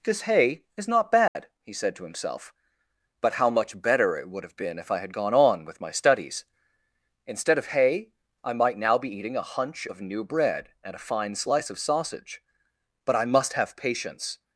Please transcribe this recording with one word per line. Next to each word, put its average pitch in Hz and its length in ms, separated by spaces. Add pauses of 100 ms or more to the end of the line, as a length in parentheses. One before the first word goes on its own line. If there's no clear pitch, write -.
"This 214 180
hay 160 420 (120)
is 208 120
not 233 240
bad," - 380 (120)
he 104 120
said 95 240
to 92 80
himself; - 480 (680)
"but 117 120
how 120 180
much 110 280
better 110 360
it 85 140
would 92 140
have 85 120
been 85 240
if 85 100
I 98 80
had 92 160
gone 104 220
on 117 320
with - 160
my 80 100
studies! 107 540 (800)
Instead 156 300
of 131 100
hay 151 440 (300)
I 123 120
might 120 240
now 110 200
be 123 160
eating 101 220
a 95 140
hunch 131 360
of 92 140
new 101 240
bread 117 460 (140)
and 95 120
a - 140
fine 104 260
slice 139 360
of 95 80
sausage. - 640 (640)
But 127 80
I 117 100
must 127 280
have 113 220
patience!" - 640 (180)